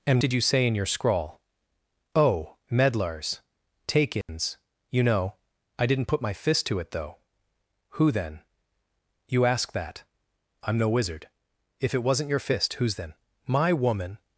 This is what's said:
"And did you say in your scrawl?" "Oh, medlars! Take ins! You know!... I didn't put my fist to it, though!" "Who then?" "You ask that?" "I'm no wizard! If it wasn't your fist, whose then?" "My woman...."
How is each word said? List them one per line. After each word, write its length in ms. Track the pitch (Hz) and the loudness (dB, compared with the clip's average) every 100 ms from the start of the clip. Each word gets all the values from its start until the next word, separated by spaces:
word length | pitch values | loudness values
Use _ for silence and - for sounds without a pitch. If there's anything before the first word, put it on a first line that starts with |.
| - | 2
"And 140 | 127 | 2
did 140 | 135 | 4
you 100 | 123 | 2
say 240 | - 135 | 2 2
in 100 | 123 | 2
your 100 | 107 | 0
scrawl?" 560 | 98 - 123 92 80 - _ _ _ _ _ _ _ | -2 0 0 0 -2 -14 _ _ _ _ _ _ _
"Oh, 400 | 160 143 90 76 - _ | 4 4 2 -6 -16 _
medlars! 720 | 120 135 113 90 80 - - _ _ _ _ - | 2 2 2 -2 -4 -8 -10 _ _ _ _ -2
Take 280 | 151 151 | 0 2
ins! 420 | 107 - 80 - - _ _ _ | -2 -6 -8 -8 -10 _ _ _
You 140 | 127 | 0
know!... 320 | 123 104 92 - _ _ _ - | 2 2 -2 -8 _ _ _ -4
I 80 | |
didn't 200 | 120 135 | 0 0
put 160 | 123 151 | 0 -2
my 120 | 107 | -2
fist 320 | 98 - 156 - | -2 -2 0 -2
to 120 | 98 | -4
it, 120 | 82 | -4
though!" 260 | 82 76 - _ _ _ _ _ _ _ | -8 -10 -14 _ _ _ _ _ _ _
"Who 220 | - 156 | 0 2
then?" 300 | 107 82 78 _ _ _ _ _ _ _ _ _ | 2 -6 -10 _ _ _ _ _ _ _ _ _
"You 180 | 123 | 2
ask 260 | 123 123 - | 4 2 -2
that?" 300 | 98 80 - - _ _ _ _ _ | -6 -8 -12 -20 _ _ _ _ _
"I'm 140 | - 113 | -2 0
no 100 | 110 | 2
wizard! 400 | 120 87 80 - _ _ _ _ _ | 2 -2 -8 -14 _ _ _ _ _
If 140 | 131 | -2
it 100 | 131 | 0
wasn't 260 | 120 135 143 | 0 0 0
your 100 | 143 | -2
fist, 360 | - 104 - | 0 -2 -2
whose 200 | - 120 | -2 -2
then?" 180 | - 82 - _ _ | -2 -10 -16 _ _
"My 280 | - 135 170 | -2 0 2
woman...." 460 | 165 123 104 90 107 _ | 2 0 0 -6 -10 _